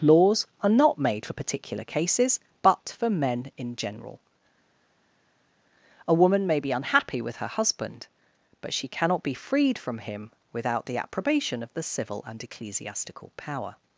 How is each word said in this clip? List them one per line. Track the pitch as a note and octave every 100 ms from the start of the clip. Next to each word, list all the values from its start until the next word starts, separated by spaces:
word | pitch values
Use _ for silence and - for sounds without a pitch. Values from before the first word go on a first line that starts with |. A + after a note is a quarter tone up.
Laws | D3+ D#3+ F#3+ G#3+ - _
are | G3+
not | A3+ D4 -
made | C3 G#2+
for | -
particular | - - A#2+ - G#2
cases, | G#2+ D3+ E3+ - B3+ - _ _
but | F#3+ - - -
for | A#3
men | F#3+ C3+ B2 C3
in | - A#2+
general. | A#2+ G#2+ G#2+ A2+ - _ _ _ _ _ _ _ _ _ _ _ _ _ _ _ _ _ _ -
A |
woman | E3 F3+ G3 F#3+
may | D3+
be | C3+
unhappy | B2+ C#3 C#4+ - B2+
with | A#2 -
her | A2
husband; | - A3 - G#2 A2+ - _ _ _ _ _
but | -
she | - C3
cannot | - E3+ F3+
be | D3+
freed | B2+ - C#4 C#4 A#3+
from | - A#2
him | - G#2 G#2+ _ _
without | A#2+ A#2+ A#2+ -
the | A#2+
approbation | - - A3+ D4+ - A#2+
of | A#2
the | -
civil | - - A2 G#2 A#2
and | A2+
ecclesiastical | - - G#2+ G2 G#2+ - - - - -
power. | - C#3 G2+ - _